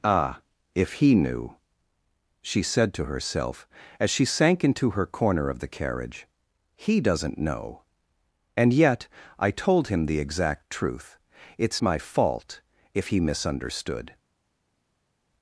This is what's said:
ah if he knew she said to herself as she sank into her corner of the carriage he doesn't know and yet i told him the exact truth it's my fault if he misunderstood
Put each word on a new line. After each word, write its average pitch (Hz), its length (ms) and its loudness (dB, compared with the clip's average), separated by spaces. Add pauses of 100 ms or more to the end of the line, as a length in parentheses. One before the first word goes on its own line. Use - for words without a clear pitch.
ah 82 380 2 (320)
if 90 200 0
he 143 200 4
knew 62 440 0 (840)
she - 220 -2
said 113 280 0
to 80 140 -6
herself 64 640 -6 (320)
as 104 100 2
she - 140 2
sank 165 400 2
into 131 280 2
her 95 140 -2
corner 85 440 0
of 64 100 -6
the 69 80 -10
carriage 62 580 -8 (480)
he 208 280 0
doesn't 80 360 0
know 62 440 -6 (720)
and 120 160 6
yet 135 360 2 (300)
i 101 120 2
told 175 380 2
him 85 180 0
the 76 140 0
exact 76 500 -4
truth - 480 -6 (400)
it's - 240 -2
my 87 180 2
fault - 640 -2 (340)
if 95 140 -2
he 98 120 2
misunderstood 67 920 -4 (1300)